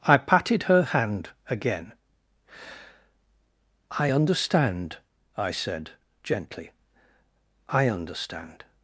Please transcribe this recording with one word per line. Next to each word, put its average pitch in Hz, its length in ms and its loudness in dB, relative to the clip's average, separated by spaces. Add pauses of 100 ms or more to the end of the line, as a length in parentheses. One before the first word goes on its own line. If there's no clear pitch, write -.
I 143 140 8
patted - 460 2
her 180 200 6
hand 113 460 -2 (200)
again. 104 440 -4 (2000)
"I 143 200 0
understand," 135 880 0 (380)
I 95 160 -2
said 82 400 -8 (320)
gently. - 480 -6 (960)
"I 135 200 2
understand." 82 760 -8 (200)